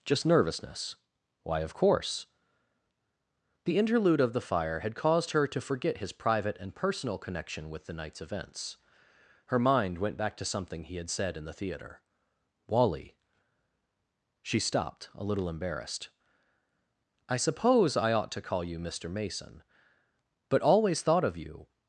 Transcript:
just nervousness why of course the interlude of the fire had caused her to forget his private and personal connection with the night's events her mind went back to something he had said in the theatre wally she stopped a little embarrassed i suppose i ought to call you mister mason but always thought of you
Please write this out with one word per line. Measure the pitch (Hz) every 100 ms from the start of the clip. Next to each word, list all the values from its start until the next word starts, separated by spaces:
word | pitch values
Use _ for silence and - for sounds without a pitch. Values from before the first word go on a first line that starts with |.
just | - 143
nervousness | 160 165 82 - - - - - _ _ _ _
why | 82 80
of | 80
course | - 190 - - - - _ _ _ _ _ _ _ _ _ _ _ _ _
the | - 170
interlude | 220 240 196 151
of | 123
the | 117
fire | - 90 80 80
had | 107 113
caused | 156 165 165
her | 156 139
to | 131
forget | - 131 170 -
his | 98
private | - 117 110 101 -
and | 98
personal | - 190 190 127 92
connection | - 87 - - 76
with | 78 -
the |
night's | 82 78 -
events | 78 98 - - - - _ _ _ _ _ _ _
her | 123
mind | 127 135 95 85
went | 104 -
back | 107 -
to | 95
something | 104 90 82
he | 78 87
had | 85
said | - 95 80
in |
the | 78
theatre | 80 98 73 - - _ _ _ _ _ _ -
wally | 113 120 71 - _ _ _ _ _ _ _ _ _ _ _ _ _
she | - 113
stopped | - 127 78 _ -
a | -
little | 101 101 87
embarrassed | 80 90 71 - - - _ _ _ _ _ _ _ _ _ _ _ -
i | 123
suppose | - - 240 254 165 -
i | 110
ought | 113 -
to | 107
call | - 92
you | 87 82
mister | 85 - 85
mason | 98 101 - - 82 _ _ _ _ _ _ _ _ _
but | 135
always | 139 196 214 160
thought | - 170 131
of | 85
you | 78 78 87 _